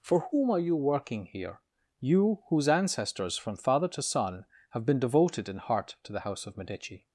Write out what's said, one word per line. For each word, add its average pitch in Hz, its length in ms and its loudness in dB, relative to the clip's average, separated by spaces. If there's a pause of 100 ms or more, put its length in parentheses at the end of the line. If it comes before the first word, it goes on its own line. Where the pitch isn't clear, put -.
For - 300 2
whom 277 180 2
are 196 100 2
you 170 180 0
working 127 500 -2
here, 95 340 -10 (380)
you 196 400 4 (100)
whose 151 200 4
ancestors 147 680 0
from 104 200 -8
father 151 320 2
to 147 140 -6
son 95 440 -4 (240)
have 113 160 -6
been 139 140 2
devoted 131 480 2
in 95 100 -8
heart - 460 -2
to - 80 -14
the 101 80 -4
house - 260 -8
of 101 120 -12
Medici? - 460 -12 (100)